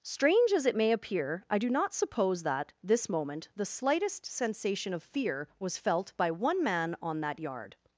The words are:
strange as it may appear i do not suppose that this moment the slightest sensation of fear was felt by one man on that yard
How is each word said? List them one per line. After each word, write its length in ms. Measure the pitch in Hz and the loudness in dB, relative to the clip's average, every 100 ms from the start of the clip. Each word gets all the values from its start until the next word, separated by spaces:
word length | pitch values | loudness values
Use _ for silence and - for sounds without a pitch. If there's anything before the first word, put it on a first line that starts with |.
strange 480 | - - 269 415 480 | -12 2 6 6 6
as 140 | 392 | 4
it 100 | 262 | 2
may 160 | 220 220 | 2 2
appear 520 | 226 - 185 139 170 - | 2 0 -2 -2 -4 -2
i 120 | 202 | 0
do 100 | 240 | 2
not 240 | 262 392 | 0 0
suppose 480 | - 427 - 190 180 | -2 -2 2 0 2
that 320 | 160 135 151 _ | -2 -2 -4 _
this 240 | 180 226 - | 0 0 2
moment 420 | 165 143 151 - | -2 -2 -6 -10
the 100 | - | -6
slightest 600 | 202 - 269 320 392 - | -6 -2 0 2 0 -6
sensation 680 | - - 233 208 208 190 196 | -12 -4 -4 -2 -4 -2 -4
of 80 | 175 | -6
fear 440 | - - 226 135 151 _ | -6 -4 -2 -4 -8 _
was 180 | 185 | -8
felt 380 | - 214 170 196 | -4 0 0 -2
by 160 | - 175 | -2 -2
one 320 | 165 254 370 | 2 0 2
man 320 | 277 175 165 170 | 0 0 -2 -4
on 180 | 170 156 | -4 -2
that 180 | 151 151 | -4 -4
yard 360 | 156 127 98 - _ | -6 -8 -12 -18 _